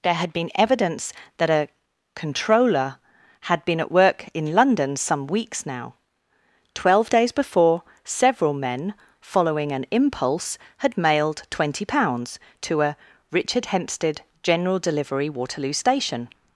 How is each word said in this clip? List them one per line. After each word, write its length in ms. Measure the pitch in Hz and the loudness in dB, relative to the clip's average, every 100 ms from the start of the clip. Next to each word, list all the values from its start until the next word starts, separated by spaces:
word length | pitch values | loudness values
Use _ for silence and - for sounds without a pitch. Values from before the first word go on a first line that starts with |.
There 120 | 180 | 0
had 180 | 170 175 | 0 -2
been 180 | 170 165 | -4 -4
evidence 580 | - 220 254 190 131 - - - - | 0 2 2 0 -2 -10 -14 -20 -2
that 120 | 160 | 0
a 180 | 156 147 _ _ _ _ | 2 0 _ _ _ _
Controller 840 | - 156 135 - 220 247 151 135 - _ _ _ _ | -10 -6 -6 2 4 4 2 -2 -8 _ _ _ _
had 220 | - 170 | -2 0
been 140 | - 165 | 0 -2
at 120 | - | 2
work 360 | 175 190 - - | 6 6 4 -10
in 200 | 160 151 | -6 0
London 420 | 175 269 220 139 | 4 4 4 0
some 320 | 139 - 151 139 | -4 -2 -2 -2
weeks 380 | 202 226 - | -4 -4 -10
now. 300 | 147 127 120 _ _ _ _ _ _ _ _ | -10 -10 -12 _ _ _ _ _ _ _ _
Twelve 360 | - 180 196 226 | -2 4 4 4
days 220 | 233 233 | 2 2
before, 520 | - 277 190 165 170 _ _ | -2 0 4 4 4 _ _
several 500 | - - 254 247 156 | -10 2 2 4 -2
men, 400 | 143 131 127 180 - _ _ | -2 -4 -6 -8 -10 _ _
following 520 | - 196 165 151 147 | -2 0 2 0 -4
an 140 | 135 135 | -4 -2
impulse, 680 | 226 285 - 127 156 - - - _ | 2 0 0 -2 -2 -6 -12 -16 _
had 200 | 277 202 | -4 0
mailed 460 | 165 151 151 151 - | 2 2 0 -4 -12
twenty 360 | - 151 139 | -4 -4 -4
pounds 540 | 202 277 196 120 120 - - _ | -4 -2 0 -2 -8 -14 -20 _
to 200 | - 160 | -4 0
a 160 | 147 151 _ _ _ | -2 -4 _ _ _
"Richard 360 | 156 - 247 - | -4 -2 -4 -2
Hempstead," 540 | 185 165 - 160 151 _ _ | -4 -4 -4 -4 -4 _ _
General 360 | - 170 180 190 | 0 0 0 -2
Delivery, 500 | 175 151 143 135 147 | -2 -2 -4 -4 -4
Waterloo 440 | 139 123 - 139 | -6 -8 -6 -6
Station. 560 | 147 254 269 - 120 120 _ _ | -2 0 0 -2 -6 -8 _ _